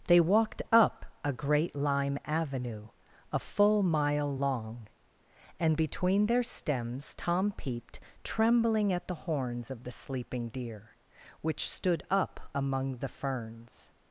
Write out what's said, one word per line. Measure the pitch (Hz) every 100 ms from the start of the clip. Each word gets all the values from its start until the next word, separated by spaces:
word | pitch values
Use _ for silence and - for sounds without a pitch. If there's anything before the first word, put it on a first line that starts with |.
| -
They | 175
walked | 165 208 220 - -
up | 226 165 - - -
a | 147
great | 127 139 147 165
lime | 143 143 139 139 139
avenue, | - 160 151 131 123 107 107 _ _ - -
a | 143
full | - - 208 214
mile | 190 156 147 147 147
long, | 139 139 127 110 120 104 _ _ _ _ - - -
and | 160 156
between | - - 185 196 208
their | 240
stems | 240 - - 127 117 123 -
Tom | - - 175 208
peeped | - 135 117 - - - -
trembling | - - 226 240 226 220 202
at | 180 -
the | 170 -
horns | 147 127 120 117
of | 120
the | 123
sleeping | - - 131 120 123 117
deer, | 131 120 107 107 _ _ - - -
which | 160 - -
stood | - 180 165 -
up | 196 151 - -
among | 143 135 135 135 123
the | 131
ferns. | - 139 131 113 117 117 - - _ _